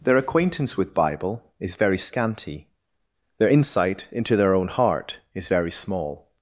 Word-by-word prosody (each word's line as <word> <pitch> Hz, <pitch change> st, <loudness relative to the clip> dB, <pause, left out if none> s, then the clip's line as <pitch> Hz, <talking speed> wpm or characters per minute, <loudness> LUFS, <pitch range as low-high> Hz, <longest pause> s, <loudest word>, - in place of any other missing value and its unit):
Their 130 Hz, 0 st, +4 dB
acquaintance 165 Hz, 0 st, -1 dB
with 95 Hz, -, -3 dB
Bible 90 Hz, +9 st, -2 dB, 0.2 s
is 95 Hz, -2 st, -7 dB
very 95 Hz, -1 st, +1 dB
scanty. 110 Hz, -8 st, -1 dB, 0.7 s
Their 110 Hz, -, +3 dB
insight 140 Hz, -10 st, +3 dB
into 115 Hz, -1 st, -1 dB
their 100 Hz, -3 st, +3 dB
own 95 Hz, -1 st, 0 dB
heart -, -, -1 dB, 0.2 s
is -, -, -8 dB
very 85 Hz, -2 st, 0 dB
small. 80 Hz, -7 st, -2 dB
100 Hz, 150 wpm, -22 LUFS, 90-125 Hz, 0.7 s, Their